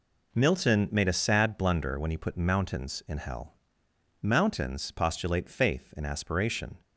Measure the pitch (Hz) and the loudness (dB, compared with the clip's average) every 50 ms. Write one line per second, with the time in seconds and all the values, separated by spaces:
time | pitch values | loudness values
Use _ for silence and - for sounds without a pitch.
0 | _ _ _ _ _ _ _ 117 127 151 185 180 - 123 110 104 101 - 104 104 | _ _ _ _ _ _ _ 2 4 4 4 4 4 4 4 4 4 2 2 2
1 | 98 92 90 - - - 107 104 110 110 104 - 95 92 87 82 71 67 67 69 | 2 2 2 0 2 2 4 4 4 2 0 0 2 2 2 2 0 -2 -4 -2
2 | 78 80 80 80 - - - 90 85 90 92 98 92 - - 69 65 69 - - | -2 -4 -4 -4 -6 -6 -4 0 0 2 2 0 0 -2 -4 -6 -6 -8 -10 -12
3 | - - 80 69 - 67 62 57 - - _ _ _ _ _ _ _ _ _ _ | -8 -8 -8 -6 -6 -8 -8 -10 -10 -14 _ _ _ _ _ _ _ _ _ _
4 | _ _ _ _ - 104 113 147 190 220 - - 71 64 65 69 - - - - | _ _ _ _ -2 2 2 4 2 2 0 -2 -4 -4 -4 -6 -8 -10 -4 -2
5 | 85 82 - - - 85 87 87 - - - - 131 107 69 64 - _ - - | -2 -2 -2 -2 -2 0 0 -2 -2 -6 -2 0 0 0 0 -2 -10 _ -10 -8
6 | 76 73 73 - - - 80 87 104 117 - - - 82 80 - _ _ _ | -6 -6 -6 -8 -6 -4 -2 0 0 -2 -2 -6 -8 -10 -12 -18 _ _ _